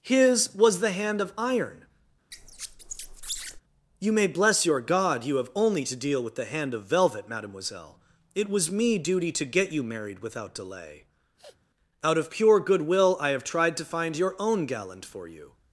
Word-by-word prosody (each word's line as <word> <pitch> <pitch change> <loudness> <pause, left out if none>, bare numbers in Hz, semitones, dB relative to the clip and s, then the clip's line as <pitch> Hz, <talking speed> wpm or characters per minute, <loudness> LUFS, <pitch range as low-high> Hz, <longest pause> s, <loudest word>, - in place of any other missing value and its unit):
His 255 -1 +4
was 215 -3 +5
the 225 +1 +1
hand 210 +2 -2
of 195 0 -5
iron. 240 +1 -3 2.1
You 210 +3 0
may 215 -3 +4
bless 200 +1 +4
your 150 -6 +2
God 175 -5 +1
you 140 0 -1
have 125 0 -4
only 205 -8 +2
to 130 - -3
deal 140 0 -2
with 115 -1 -9
the - - -5
hand 145 -4 -5
of 105 -3 -8
velvet, 180 - +1
mademoiselle. 95 -6 -10 0.4
It 205 0 -2
was 195 -5 +1
me 220 +2 +1
duty 180 -3 -1
to 155 - -2
get 185 +7 +1
you 150 -2 -2
married 105 -5 -9
without 110 -3 -11
delay. 85 -6 -14 1.0
Out 160 +1 +2
of 160 0 -2
pure 220 +2 +6
goodwill, 185 +1 +3
I 145 -1 +1
have 135 -2 -2
tried 165 0 +1
to 165 - -4
find 165 -1 -4
your 185 +2 0
own 210 -6 0
gallant 95 -8 -9
for - - -14
you. 80 -1 -20
165 Hz, 175 wpm, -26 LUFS, 120-200 Hz, 2.1 s, pure